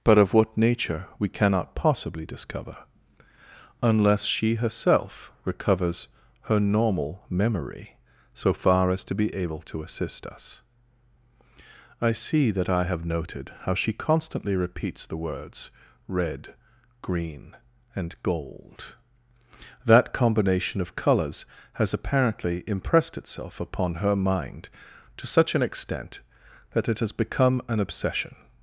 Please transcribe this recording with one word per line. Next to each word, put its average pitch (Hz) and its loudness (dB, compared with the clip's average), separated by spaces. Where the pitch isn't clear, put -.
But 110 8
of 101 6
what 110 4
nature 110 0
we 104 0
cannot 98 0
possibly 90 -2
discover - -10
unless 107 4
she 113 0
herself - 0
recovers 90 0
her 107 2
normal 101 0
memory 90 -2
so - 0
far 92 4
as 95 -2
to - -4
be 107 0
able 85 -4
to 78 -10
assist - -4
us. - -12
I 120 2
see 135 2
that 92 0
I 90 2
have 87 -2
noted 82 -4
how 95 -2
she - -2
constantly - -2
repeats 90 -4
the - -8
words 78 -8
'red, 82 -4
green 82 -4
and 85 -6
gold.' - -6
That 120 6
combination 98 2
of - -6
colours 90 0
has - 0
apparently 104 -2
impressed 110 0
itself - -10
upon 87 -2
her 98 0
mind 95 -2
to - -10
such - 2
an 139 2
extent - -6
that 117 0
it 113 0
has 110 -2
become 127 2
an 113 -2
obsession. - -4